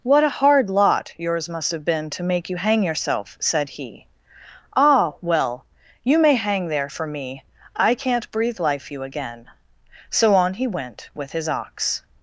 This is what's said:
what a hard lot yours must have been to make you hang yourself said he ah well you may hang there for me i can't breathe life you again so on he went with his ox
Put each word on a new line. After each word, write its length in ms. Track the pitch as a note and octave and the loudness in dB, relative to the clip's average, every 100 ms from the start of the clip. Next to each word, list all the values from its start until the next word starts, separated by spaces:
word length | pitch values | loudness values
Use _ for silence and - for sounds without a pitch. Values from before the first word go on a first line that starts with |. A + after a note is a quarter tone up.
what 200 | A#3+ D4 | 4 4
a 60 | D4 | 4
hard 380 | - C#4+ C#4+ G3 | 2 4 4 4
lot 400 | F#3+ G3+ B2+ - | 4 4 2 -4
yours 320 | - E3+ E3+ D#3+ | -8 -4 -4 -4
must 220 | E3 - | -6 -6
have 160 | E3 | -4
been 240 | D3+ D#3+ D#3 | -2 -2 -4
to 140 | - | -4
make 260 | F3+ F3+ F3+ | -2 -2 -4
you 60 | F3 | -4
hang 240 | G3 A3 | 0 0
yourself 560 | F#3 D#3 - A#2+ G2+ - | 0 -2 -2 -2 -4 -8
said 300 | - D#3 C#3+ | -2 -2 -2
he 380 | - B2+ B2 _ _ _ - - - _ | -8 -14 -14 _ _ _ -20 -20 -20 _
ah 380 | - D4 C4 E3+ - | 2 4 4 2 -2
well 420 | E3+ E3 B2+ B2 _ _ _ _ | 0 0 0 -4 _ _ _ _
you 140 | A#3+ D#4+ | 2 4
may 160 | D#4 | 4
hang 360 | B3+ G3+ G3+ F3 | 4 0 -2 -2
there 200 | D3+ C#3 | -2 -4
for 180 | - | -6
me 380 | D#3 D3 C3 C3+ _ _ - | -6 -6 -8 -10 _ _ -12
i 220 | - G3 B3 | 0 0 0
can't 340 | B3+ A#3+ - | -2 -4 -4
breathe 300 | A3 A#3 - | -4 -2 -2
life 320 | D#3+ C#3+ - | -2 -2 -6
you 100 | C#3+ | -10
again 480 | C3+ D3 B2+ A#2 A#2 _ _ _ _ - - | -8 -8 -8 -12 -20 _ _ _ _ -20 -8
so 280 | - A3 F#3+ | 0 4 4
on 180 | F3+ | 2
he 140 | F#3+ B3+ | -2 -4
went 420 | F3 B2+ - - - | -4 -8 -14 -16 -10
with 160 | C#3 | -6
his 160 | E3 D#3 | -6 -2
ox 560 | B2+ G#2+ - - - _ _ | -4 -6 -8 -6 -6 _ _